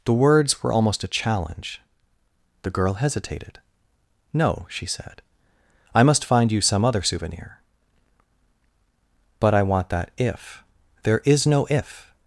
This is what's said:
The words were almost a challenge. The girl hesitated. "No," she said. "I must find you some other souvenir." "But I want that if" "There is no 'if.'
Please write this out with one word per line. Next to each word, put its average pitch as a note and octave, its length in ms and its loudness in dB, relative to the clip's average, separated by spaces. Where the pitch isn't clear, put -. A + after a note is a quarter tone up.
The A#2+ 80 2
words C#3+ 500 2
were B2 80 -2
almost A2 320 0
a G2 100 -10
challenge. - 680 -4
The F#2+ 80 -4
girl F#2+ 240 0
hesitated. - 640 -6
"No," C#3+ 340 -2
she - 200 -12
said. - 340 -12
"I A#2+ 80 6
must C#3+ 240 4
find A#2 260 2
you A2 80 0
some G2+ 240 0
other A2+ 200 0
souvenir." E2 580 -8
"But G#2+ 140 4
I G#2 80 4
want F#2+ 280 0
that F2 280 -4
if" - 460 -6
"There A2+ 220 2
is C#3+ 220 4
no C#3+ 200 2
'if.' - 460 -6